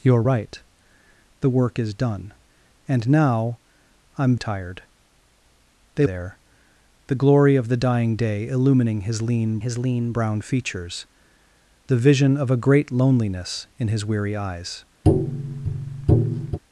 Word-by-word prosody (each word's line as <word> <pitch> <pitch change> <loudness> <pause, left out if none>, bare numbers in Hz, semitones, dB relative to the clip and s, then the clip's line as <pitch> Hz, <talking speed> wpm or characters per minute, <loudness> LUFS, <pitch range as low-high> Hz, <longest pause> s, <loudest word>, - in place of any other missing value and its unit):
"You're 125 -3 +5
right 125 -3 -1 0.8
the 140 - +3
work 125 -1 0
is 110 -4 -3
done. 105 -4 -5 0.6
And 125 -4 0
now, 120 -6 +2 0.6
I'm 130 -3 +3
tired." 95 -5 -7 1.1
They 145 - +3
there, 90 -4 -4 0.7
the 140 - -1
glory 140 +1 +6
of 130 -4 0
the 125 +2 0
dying 120 -2 +1
day 110 -1 -3
illumining 125 -4 +2
his 110 +2 -4
lean 115 -1 -1
his 120 +2 -5
lean, 120 -1 -2
brown 110 -2 -2
features, 100 -9 -5 0.8
the 130 - +2
vision 140 +2 +5
of 140 -3 -2
a 130 - +4
great 140 +5 +3
loneliness 120 -8 0
in 115 - -2
his 105 -1 -2
weary 105 -1 -3
eyes. 90 -4 -8
120 Hz, 125 wpm, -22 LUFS, 105-130 Hz, 1.1 s, glory